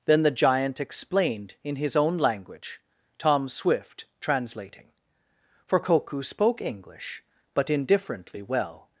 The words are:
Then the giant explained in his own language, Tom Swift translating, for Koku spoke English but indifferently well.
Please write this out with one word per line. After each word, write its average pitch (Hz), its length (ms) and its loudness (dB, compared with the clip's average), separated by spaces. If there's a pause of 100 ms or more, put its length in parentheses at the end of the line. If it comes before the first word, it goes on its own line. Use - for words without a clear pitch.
Then 156 180 6
the 151 80 4
giant 135 480 2
explained 135 840 -2
in 147 120 -6
his 143 200 -2
own 156 220 2
language, 104 640 -4 (380)
Tom 143 280 2
Swift - 580 -2 (140)
translating, 117 680 -4 (800)
for 180 140 2
Koku 143 440 0
spoke 233 360 0
English 98 640 -10 (300)
but 139 160 0
indifferently 139 720 0
well. 101 460 -6 (140)